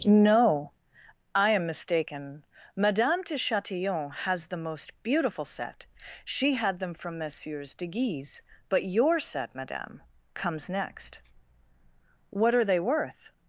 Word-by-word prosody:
No, 210 -6 +6 0.6
I 200 +2 +5
am 190 -6 +2
mistaken; 150 -3 -2 0.3
Madame 220 - +3
de 330 -5 -5
Chatillon 195 - -1
has 175 +2 -2
the 180 - -6
most 160 -3 -3
beautiful 290 +8 0
set; - - -2 0.4
she 280 +1 +3
had 200 -7 -1
them 180 -2 -5
from 165 0 -9
Messieurs 150 -2 -1
de 175 - -6
Guise; 170 - -1 0.3
but 190 - +3
your 250 - +3
set, 145 - 0
madame, 130 0 -9 0.3
comes 160 -2 -2
next." 195 +1 -3 1.1
"What 225 +4 +2
are 240 -1 +5
they 190 -4 +2
worth?" 275 - -2
190 Hz, 130 wpm, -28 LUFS, 160-225 Hz, 1.1 s, No